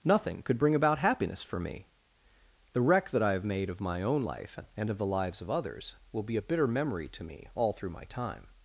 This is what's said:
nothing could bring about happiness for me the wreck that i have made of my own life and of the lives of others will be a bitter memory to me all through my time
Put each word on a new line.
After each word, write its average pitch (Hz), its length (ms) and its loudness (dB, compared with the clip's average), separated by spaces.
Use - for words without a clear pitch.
nothing 156 380 4
could 120 160 2
bring 151 160 4
about 151 260 4
happiness 139 440 0
for - 160 -6
me - 280 -6
the 123 80 2
wreck 175 300 4
that 120 100 2
i 104 120 4
have 95 120 -2
made 98 240 0
of 92 120 -6
my 90 200 -2
own 131 220 0
life 76 380 -6
and 107 120 -2
of 104 80 -2
the 104 80 -2
lives 95 360 -2
of 85 80 -8
others 120 460 -6
will 110 100 -4
be 110 140 -2
a 110 40 0
bitter 156 300 0
memory 117 420 -2
to - 140 -12
me 76 300 -12
all 110 180 0
through 95 180 -6
my - 140 -10
time 113 440 -8